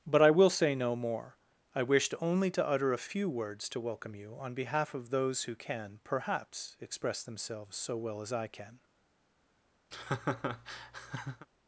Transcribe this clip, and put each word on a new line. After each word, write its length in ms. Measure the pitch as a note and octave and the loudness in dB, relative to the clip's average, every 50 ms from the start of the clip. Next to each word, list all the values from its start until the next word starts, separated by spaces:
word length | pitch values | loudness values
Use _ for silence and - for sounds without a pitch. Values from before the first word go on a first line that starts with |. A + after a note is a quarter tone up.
| _ | _
But 160 | D#3 C#3 D3 | 4 8 10
I 100 | D3+ D3+ | 10 10
will 180 | D#3 F3 G3 F3+ | 10 10 8 8
say 260 | - - F3 D3 C#3 | 8 4 4 4 4
no 200 | C3 B2+ A#2+ A#2+ | 2 0 0 0
more; 420 | A#2+ A#2+ A#2 A2+ A2 A#2 B2+ - _ _ _ _ _ _ _ _ | 0 0 -2 -2 -4 -6 -12 -18 _ _ _ _ _ _ _ _
I 100 | C#3 B2+ | -2 4
wished 300 | A#2+ C#3 C#3 - - - - | 6 6 6 6 4 -2 -2
only 320 | E3+ E3+ F3 F#3 G3 F#3 | 0 2 2 2 2 2
to 140 | F#3 F#3 D#3+ | 2 0 2
utter 260 | C#3 C#3+ C3 C#3 C3+ | 2 2 2 2 2
a 60 | B2 | 0
few 320 | A#2+ - - - G3 G3+ F3+ | 0 -4 -6 -4 -2 -2 0
words 400 | C3 A#2 A2 G#2 G#2 G#2 - - | -2 -2 -4 -4 -6 -8 -10 -6
to 100 | - B2+ | -6 -4
welcome 360 | A2+ A#2 A2 G#2 - A2 G#2+ | -4 -4 -6 -6 -8 -12 -12
you 200 | G2+ G2+ G#2+ A2+ C#3 | -10 -12 -12 -12 -10
on 160 | C3+ B2+ B2 | -10 -8 -6
behalf 400 | C3 B2+ A#2 C#3+ D3+ D3+ - - | -6 -4 -2 0 0 0 -2 -4
of 160 | C3+ A#2+ A#2 | -10 -6 -2
those 340 | C3 C3+ C3+ C3 C3 - - | 0 0 2 0 0 -2 -4
who 100 | - A#2 | -6 -8
can, 460 | _ - - C3+ A#2 G#2+ G2+ G2+ G#2 _ | _ -6 -6 -6 -6 -6 -10 -14 -16 _
perhaps, 720 | - C3+ C3 - G#3 F#3+ C#3 A2+ _ - - - - - _ | -4 -2 -2 0 -2 -4 -4 -4 _ -12 -12 -12 -14 -14 _
express 420 | A#2 - - - - B2 G#2 - | -12 -12 -8 -4 -4 -4 -4 -4
themselves 540 | - - A2+ G#2 - - A2+ G#2+ G#2+ G2+ - | -8 -10 -10 -10 -8 -8 -10 -10 -10 -12 -10
so 200 | - - - B2 | -10 -6 -4 -4
well 260 | A2+ A#2 A2+ G#2 G#2 | -4 -4 -4 -6 -6
as 100 | G#2+ G#2 | -6 -4
I 160 | B2 A#2 A2+ G#2+ | -4 -4 -4 -6
can. 320 | - - G2+ G#2 A#2 B2+ _ _ _ _ _ _ _ _ _ _ _ _ _ _ _ _ _ _ _ _ _ _ - - - - C#3 A#2+ - C#3+ C3 - - B2+ A#2 - - - - - - - - - - - - B2 - C#3 B2 - D3+ _ _ _ _ | -8 -14 -16 -16 -18 -20 _ _ _ _ _ _ _ _ _ _ _ _ _ _ _ _ _ _ _ _ _ _ -16 -16 -4 -4 -4 -2 0 -4 -2 -2 -4 -6 -6 -6 -12 -14 -14 -14 -14 -16 -16 -18 -14 -10 -10 -10 -8 -10 -12 -12 -18 _ _ _ _